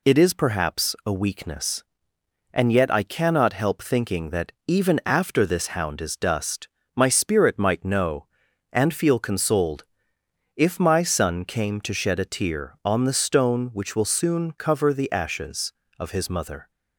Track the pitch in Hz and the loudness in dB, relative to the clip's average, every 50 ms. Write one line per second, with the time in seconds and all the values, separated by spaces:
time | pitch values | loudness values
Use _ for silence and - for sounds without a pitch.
0 | _ 139 131 143 175 185 - - 160 127 107 98 87 80 _ - - - - - | _ 6 6 6 6 4 4 0 -2 0 0 0 -2 -2 _ -2 -4 -4 -4 -6
1 | _ 107 101 92 101 101 95 - - 85 73 69 - - - - _ _ _ _ | _ -4 -2 0 -2 -2 -4 -4 -10 -10 -8 -6 -6 -6 -6 -8 _ _ _ _
2 | _ _ _ _ _ _ _ _ _ _ - 127 123 120 113 123 131 - - 107 | _ _ _ _ _ _ _ _ _ _ -2 0 2 4 4 4 4 4 2 -2
3 | 101 _ - - 165 170 165 151 123 107 - - 110 101 95 - - - 131 123 | -2 _ -4 -2 0 2 4 4 2 2 0 0 -2 -2 -2 -2 -4 -2 -2 -2
4 | 117 - 95 85 80 78 85 85 85 - _ _ _ - 170 196 190 185 160 - | 0 -2 -4 -4 -4 -4 -4 -4 -4 -6 _ _ _ 0 0 2 2 2 0 0
5 | _ - 135 165 190 - - 131 104 82 90 85 - - - 92 80 76 73 73 | _ 0 0 0 -2 0 0 0 2 2 0 -2 -2 -6 -4 -6 -4 -6 -6 -8
6 | 80 76 - _ - 90 80 73 - - - - - _ _ _ _ _ _ 123 | -8 -8 -6 _ 0 0 0 -2 -4 -8 -8 -10 -12 _ _ _ _ _ _ 0
7 | 127 131 - - - - 214 214 180 120 - - 101 95 90 - - 95 101 98 | 2 2 2 0 0 2 4 4 4 4 2 2 0 0 0 0 -2 -2 -2 0
8 | 92 82 76 71 _ _ _ _ _ _ _ _ _ _ - 123 131 165 151 - | 0 -2 -4 -6 _ _ _ _ _ _ _ _ _ _ 0 2 2 2 0 0
9 | - 151 131 113 - - 101 90 - - 113 101 87 80 76 71 - _ _ _ | 2 2 2 2 0 -4 -4 -2 0 2 2 2 2 0 -4 -10 -14 _ _ _
10 | _ _ _ _ _ _ _ _ _ _ _ - 147 180 - - 180 165 160 165 | _ _ _ _ _ _ _ _ _ _ _ 0 0 0 0 0 2 4 4 4
11 | 175 170 - - 107 87 85 87 90 - - 117 107 104 104 104 - - 101 - | 2 0 0 0 0 0 0 -4 -8 -6 -4 -4 -2 -2 -4 -6 -6 -6 -6 -2
12 | - 104 90 90 92 _ - - 104 87 78 76 69 - - _ _ 101 107 120 | -2 -2 0 -2 -2 _ -4 -4 -4 -2 -2 -4 -8 -10 -16 _ _ 0 0 2
13 | 127 131 131 - - - - 143 127 123 120 120 123 123 117 101 101 - - 110 | 0 0 0 -2 -2 2 2 4 4 4 0 -2 -4 -4 -6 -6 -6 -4 -2 -2
14 | 107 - - - - 170 170 170 170 165 156 _ - 160 156 139 151 147 139 135 | 0 0 0 0 0 0 0 -2 -4 -6 -8 _ -2 -2 0 2 2 0 2 0
15 | 139 - - 92 82 - - - 76 76 - - - - _ _ _ _ _ _ | -2 -2 -2 -2 -2 -4 -6 -8 -8 -10 -8 -8 -8 -8 _ _ _ _ _ _
16 | 85 82 - 95 87 - 92 87 78 - 73 69 - _ _ _ _ _ _ | -10 -4 -4 -4 -4 -2 -4 -6 -6 -6 -10 -14 -14 _ _ _ _ _ _